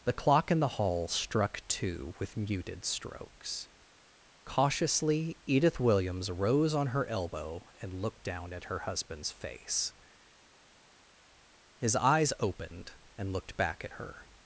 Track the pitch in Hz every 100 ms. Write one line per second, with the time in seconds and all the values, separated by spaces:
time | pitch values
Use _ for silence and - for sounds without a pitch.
0 | - - - 143 - 165 139 - 101 87
1 | 82 - - 110 101 - - - 98 82
2 | 71 - 98 - 104 98 90 90 - -
3 | - - - - - - - - - -
4 | - - - - - - 143 - 160 -
5 | 156 156 160 - - 135 165 - 123 98
6 | 92 90 90 90 98 143 160 147 139 131
7 | - 107 85 78 78 82 - - 98 92
8 | 107 - - 90 87 87 - 92 - 92
9 | - 80 76 - 73 60 - - - -
10 | - - - - - - - - - -
11 | - _ _ - - - - - 117 113
12 | 127 156 151 - 107 - 82 90 - -
13 | - - 98 92 - - 87 80 - -
14 | - - - -